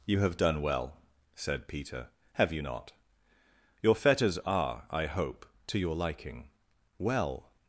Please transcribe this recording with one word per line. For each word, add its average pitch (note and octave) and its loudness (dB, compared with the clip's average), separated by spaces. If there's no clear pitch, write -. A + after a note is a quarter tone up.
"You G2+ 2
have F#2 2
done D#2+ 2
well," C2 -2
said - -6
Peter, C#2 -10
"have F2+ 2
you D#2 -4
not? C2+ -8
Your A2 8
fetters A2+ 4
are, C#2 -2
I D#2+ -2
hope, D2+ -4
to A2 -2
your E2+ 0
liking. D2+ -6
Well! F2 -2